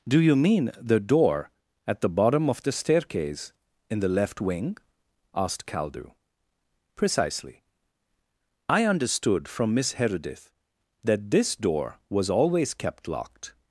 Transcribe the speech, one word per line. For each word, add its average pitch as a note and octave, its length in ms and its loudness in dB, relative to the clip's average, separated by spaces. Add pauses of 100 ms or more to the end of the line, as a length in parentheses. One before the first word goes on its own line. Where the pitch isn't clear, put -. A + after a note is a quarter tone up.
"Do C3 120 4
you D#3+ 160 6
mean D3+ 360 2 (100)
the A2+ 180 4
door G2+ 520 2 (340)
at - 160 -4
the G#2 80 0
bottom A#2+ 400 2
of - 140 -4
the C#3 80 -2
staircase F#2 800 -4 (340)
in A2 120 -4
the G2 100 0
left G2 320 0
wing?" F#2+ 360 -4 (580)
asked - 320 -4
Caldew. - 480 -8 (800)
"Precisely." D2+ 680 -2 (1040)
"I G3 180 2
understood A#2+ 640 0
from A2 280 -2
Miss C3 180 -2
Heredith F2+ 560 -4 (540)
that G#2 260 0
this G#3 260 2
door D2+ 440 -2 (100)
was G2 220 0
always D3+ 420 2
kept - 340 -8
locked." - 460 -10 (160)